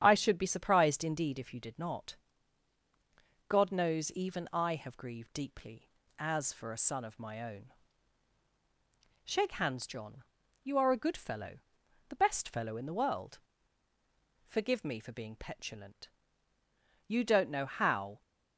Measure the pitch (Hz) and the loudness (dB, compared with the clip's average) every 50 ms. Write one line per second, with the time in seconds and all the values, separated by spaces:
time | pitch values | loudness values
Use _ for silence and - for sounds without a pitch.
0 | - 202 214 - - 226 196 170 190 185 - 180 - - 202 180 165 151 139 - | 10 10 8 8 6 2 2 2 0 -4 -4 -6 2 6 6 8 8 6 4 2
1 | 165 160 156 151 170 147 127 131 123 - - 120 - 113 110 - 165 175 139 107 | -2 -2 0 0 -2 -2 -2 -6 -8 -10 -10 -10 -10 -10 -8 -8 -6 -6 -6 -6
2 | - - - _ _ _ _ _ _ _ _ _ _ _ _ _ _ _ _ _ | -8 -14 -18 _ _ _ _ _ _ _ _ _ _ _ _ _ _ _ _ _
3 | _ _ _ - _ _ _ _ _ _ 208 202 202 180 190 185 175 165 160 160 | _ _ _ -20 _ _ _ _ _ _ 4 4 4 4 2 0 2 2 2 0
4 | 156 - - 185 185 185 - 180 170 - - 170 170 170 165 147 - 131 - - | -2 -4 -4 -4 -4 -4 -4 -6 -8 -4 -2 0 0 0 -2 -4 -6 -12 -12 -10
5 | - 123 117 117 113 - _ 151 143 139 _ - - 120 113 113 _ _ _ _ | -10 -10 -8 -10 -12 -10 _ -6 -6 -6 _ -14 -14 -14 -16 -16 _ _ _ _
6 | _ _ _ - 156 156 160 156 - - - - - 113 110 113 - - 151 135 | _ _ _ -6 -4 -2 0 0 -2 -4 -6 -6 -8 -8 -6 -4 -4 -4 -4 -4
7 | 117 110 - - 113 107 107 113 117 117 104 98 104 127 - _ _ _ _ _ | -6 -8 -10 -10 -10 -8 -6 -6 -6 -6 -8 -10 -14 -18 -20 _ _ _ _ _
8 | _ _ _ _ _ _ _ _ _ _ _ _ _ _ _ _ _ _ _ _ | _ _ _ _ _ _ _ _ _ _ _ _ _ _ _ _ _ _ _ _
9 | _ _ _ _ _ - - 370 415 381 - - 190 147 127 123 - - - 123 | _ _ _ _ _ -4 0 0 0 0 0 -2 0 0 0 -4 -8 -8 -8 -10
10 | 107 107 113 131 - _ _ _ _ _ _ _ _ 262 285 269 262 262 262 - | -10 -12 -14 -18 -20 _ _ _ _ _ _ _ _ 0 2 4 4 4 4 4
11 | - 320 349 - - - 113 107 101 87 - - _ _ _ _ _ _ _ _ | 0 -2 -2 -2 -8 -6 -6 -6 -6 -10 -12 -16 _ _ _ _ _ _ _ _
12 | _ _ - - 381 415 - - - - - 120 113 110 110 113 127 147 170 208 | _ _ 2 2 2 2 2 -2 -8 -4 -4 -4 -4 -2 -4 -6 -6 -4 -2 0
13 | 269 277 117 92 98 101 - - _ _ _ _ _ _ _ _ _ _ _ _ | 0 0 0 -4 -6 -10 -16 -20 _ _ _ _ _ _ _ _ _ _ _ _
14 | _ _ _ _ _ _ _ _ _ _ - 220 208 247 254 220 - 151 123 110 | _ _ _ _ _ _ _ _ _ _ -4 -2 0 0 -2 0 0 -6 -6 -6
15 | - - 117 123 113 110 110 _ - - 139 - - - 113 107 98 98 - _ | -8 -10 -10 -8 -10 -10 -10 _ -10 -10 -10 -10 -10 -12 -10 -12 -14 -16 -18 _
16 | - - _ _ _ _ _ _ _ _ _ _ _ _ _ _ _ _ _ _ | -20 -20 _ _ _ _ _ _ _ _ _ _ _ _ _ _ _ _ _ _
17 | _ _ 214 240 240 - 220 196 180 127 147 139 139 135 - - 220 170 127 101 | _ _ 0 0 4 6 6 6 6 4 -2 -2 -2 -4 -2 2 2 2 4 2
18 | 98 101 104 - _ _ _ _ _ _ _ | -2 -6 -10 -14 _ _ _ _ _ _ _